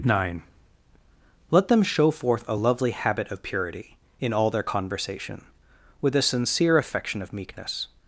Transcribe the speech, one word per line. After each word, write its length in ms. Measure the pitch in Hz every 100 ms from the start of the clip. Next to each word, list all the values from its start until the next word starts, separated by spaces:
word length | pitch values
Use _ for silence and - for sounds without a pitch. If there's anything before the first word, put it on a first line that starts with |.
Nine 380 | 127 101 90 85 - _ _ _ _ _ _ _ _ _ _
Let 160 | 170 196
them 160 | 226
show 260 | 196 - 156
forth 340 | 151 123 113 -
a 80 |
lovely 380 | 107 113 123 127
habit 400 | 107 113 107 98
of 120 | 98
purity, 540 | - 98 90 90 - _ _ _
in 120 | 123
all 160 | 107 110
their 140 | 107
conversation; 840 | - 101 95 98 - 95 - 101 - _ _ _ - _
with 140 | 139
a 60 | 139
sincere 560 | 123 123 120 - 170 160
affection 440 | - - - 104
of 120 | 92
meekness. 560 | 104 95 - - - - _